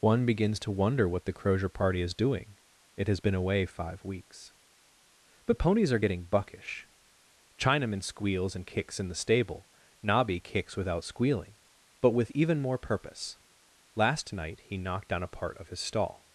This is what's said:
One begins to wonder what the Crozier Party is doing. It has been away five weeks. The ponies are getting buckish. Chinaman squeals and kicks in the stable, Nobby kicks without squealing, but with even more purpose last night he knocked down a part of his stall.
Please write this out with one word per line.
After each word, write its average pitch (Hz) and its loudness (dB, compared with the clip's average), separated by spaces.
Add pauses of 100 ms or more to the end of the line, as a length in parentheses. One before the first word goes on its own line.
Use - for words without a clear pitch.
One 117 4
begins 107 2
to 110 -4
wonder 101 2
what 87 -2
the 95 -2
Crozier 95 0
Party 92 0
is 87 -2
doing. 107 -2 (400)
It 101 0
has 101 2
been 101 2
away 92 2
five 85 -8
weeks. - -12 (920)
The 240 2
ponies 185 4
are 110 2
getting 90 0
buckish. - -4 (680)
Chinaman 127 2
squeals 95 -2
and 92 -8
kicks - -6
in 95 -4
the 87 -8
stable, - 0 (320)
Nobby 104 2
kicks - -4
without 90 -2
squealing, 123 -2 (480)
but 127 8
with 117 2
even 156 2
more 127 -2
purpose - -6 (600)
last 117 2
night 82 -6
he 101 -6
knocked 92 -4
down 90 -2
a 87 -6
part - -8
of - -18
his 87 -10
stall. - -4 (140)